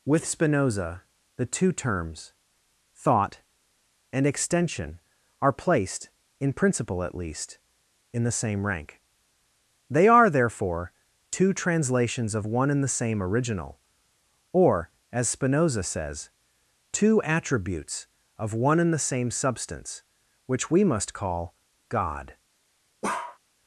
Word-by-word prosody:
With 155 +4 +2
Spinoza, 125 - 0 0.3
the 125 - -2
two 185 +10 +1
terms 85 - -5 0.6
Thought - - +1 0.7
and 135 +2 +2
Extension 145 - 0 0.4
are - - +5
placed, - - -1 0.3
in 140 -1 0
principle 130 - 0
at - - -7
least, 85 -4 -8 0.6
in 120 0 -1
the 120 - 0
same 105 -3 -2
rank. 85 -7 -5 0.9
They 165 - +7
are, 235 -1 +10
therefore, 100 - -1 0.4
two 185 +1 +3
translations 125 - 0
of 105 -1 -3
one 125 +6 +1
and 140 -1 +2
the 130 - +1
same 110 -5 -1
original, 105 - -3 0.7
or, - - +4 0.2
as 120 -2 +1
Spinoza 140 - +2
says, 75 -3 -6 0.6
two 210 +1 +5
attributes 120 - -2 0.3
of 110 0 -6
one 140 +8 +3
and 170 -1 +3
the 155 - 0
same 125 -3 0
substance, - - -4 0.4
which 130 +1 -2
we 180 +6 +6
must 110 - +1
call 85 -3 -6 0.3
God. - - -4
120 Hz, 115 wpm, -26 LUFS, 100-150 Hz, 0.9 s, are